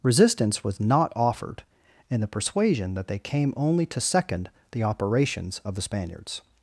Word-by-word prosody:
Resistance 130 - +5
was 100 -1 -4
not 105 +1 +3
offered, 120 -1 -1 0.5
in 120 -3 0
the 105 - -1
persuasion 105 - 0
that 95 +1 -6
they 100 - -4
came 140 +5 -1
only 160 +4 +2
to 125 - -7
second 115 - +1 0.2
the 115 - -3
operations 105 -2 0
of 100 -2 -6
the 105 - -6
Spaniards. 95 -3 -6
110 Hz, 165 wpm, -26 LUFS, 100-140 Hz, 0.5 s, Resistance